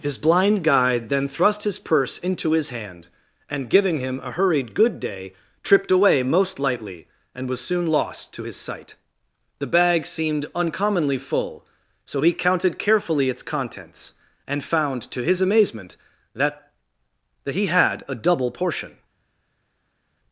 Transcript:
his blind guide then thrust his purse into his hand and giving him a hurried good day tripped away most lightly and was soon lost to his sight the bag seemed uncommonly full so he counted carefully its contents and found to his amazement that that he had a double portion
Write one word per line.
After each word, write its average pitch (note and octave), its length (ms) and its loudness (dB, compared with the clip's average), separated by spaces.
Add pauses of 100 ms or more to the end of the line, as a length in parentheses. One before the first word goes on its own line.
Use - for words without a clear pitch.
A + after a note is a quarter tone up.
his C#3+ 160 -4
blind F3+ 460 4
guide B2+ 460 2
then C#3 180 0
thrust G3 360 0
his G3+ 140 -2
purse C3+ 400 0
into F3 360 -2
his D#3+ 160 0
hand G2 380 -10 (440)
and C#3 180 -4
giving F3+ 300 4
him B2+ 240 -4
a B2+ 80 -8
hurried D3+ 420 0
good G3 260 2
day G2 340 -6 (280)
tripped G3 300 4
away F3+ 320 4
most C3+ 360 0
lightly A2 460 -4 (300)
and B2+ 120 -6
was B2 140 -4
soon F3 240 -2
lost C#3 480 -2
to A2+ 120 -8
his A2+ 120 -8
sight - 400 -4 (640)
the C#3 80 -4
bag E3+ 380 2
seemed D3+ 400 -2 (100)
uncommonly F3 600 0
full G2+ 480 -4 (400)
so C#3 160 -4
he E3 100 4
counted F3+ 480 0
carefully D#3+ 500 2
its B2 140 -6
contents A2+ 720 -6 (340)
and C#3+ 160 -4
found C#3+ 480 -2
to B2 120 -4
his F3 180 2
amazement F#3 560 2 (360)
that C#3 380 -2 (720)
that C3 120 -6
he G3 120 0
had C#3 400 2
a C#3 80 -6
double B2+ 360 2
portion - 480 -4 (1300)